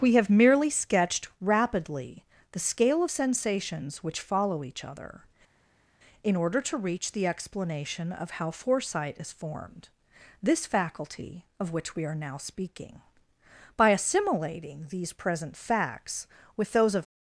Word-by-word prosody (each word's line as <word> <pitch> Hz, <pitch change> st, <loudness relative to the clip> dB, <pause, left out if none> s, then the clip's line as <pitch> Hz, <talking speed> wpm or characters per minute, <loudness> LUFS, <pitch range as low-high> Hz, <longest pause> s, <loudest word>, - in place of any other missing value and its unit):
"We 245 Hz, -2 st, +6 dB
have 220 Hz, -4 st, +6 dB
merely 265 Hz, +8 st, +8 dB
sketched 185 Hz, -11 st, +2 dB
rapidly 195 Hz, -, 0 dB, 0.3 s
the 180 Hz, -2 st, -3 dB
scale 275 Hz, +9 st, +4 dB
of 350 Hz, -, 0 dB
sensations 200 Hz, -, -1 dB
which 160 Hz, -1 st, -5 dB
follow 190 Hz, -6 st, 0 dB
each 130 Hz, 0 st, -10 dB
other, -, -, -15 dB, 1.0 s
in 210 Hz, -3 st, +2 dB
order 175 Hz, +11 st, +1 dB
to 310 Hz, +2 st, -2 dB
reach 180 Hz, -4 st, -3 dB
the 200 Hz, -4 st, -1 dB
explanation 170 Hz, -2 st, -4 dB
of 170 Hz, -1 st, -8 dB
how 165 Hz, -1 st, -5 dB
foresight 255 Hz, -, -1 dB
is 170 Hz, -, -10 dB
formed, 160 Hz, -2 st, -11 dB, 0.6 s
this 325 Hz, -, +3 dB
faculty 175 Hz, -3 st, -4 dB, 0.2 s
of 185 Hz, -4 st, -4 dB
which 165 Hz, +1 st, -5 dB
we 165 Hz, -2 st, -3 dB
are 150 Hz, -, -5 dB
now 150 Hz, -3 st, -7 dB
speaking. 185 Hz, +5 st, -10 dB, 0.7 s
"By 220 Hz, -1 st, +8 dB
assimilating 165 Hz, -, +1 dB
these 180 Hz, -3 st, -5 dB
present 165 Hz, -5 st, -4 dB
facts 230 Hz, -2 st, -2 dB, 0.3 s
with 215 Hz, -2 st, -2 dB
those 220 Hz, -2 st, +5 dB
of 190 Hz, -4 st, 0 dB
185 Hz, 140 wpm, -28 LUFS, 160-225 Hz, 1.0 s, merely